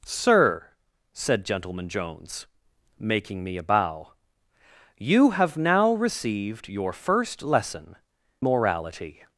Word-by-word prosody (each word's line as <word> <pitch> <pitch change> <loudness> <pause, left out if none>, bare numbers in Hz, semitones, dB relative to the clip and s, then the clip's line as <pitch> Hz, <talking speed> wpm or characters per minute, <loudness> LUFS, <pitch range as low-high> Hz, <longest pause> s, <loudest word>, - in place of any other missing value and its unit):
"Sir," - - +4 0.5
said 95 - -1
Gentleman 90 -1 -6
Jones, 85 -4 -8 0.5
making 105 -3 -3
me 90 -1 -7
a 90 - -9
bow, 80 -4 0 0.8
"you 245 - +5
have 180 -7 +1
now 185 +8 +4
received 115 - -4
your 100 -1 -5
first - - -2
lesson - - -2 0.4
morality. 115 -11 -2
105 Hz, 100 wpm, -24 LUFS, -, 0.8 s, you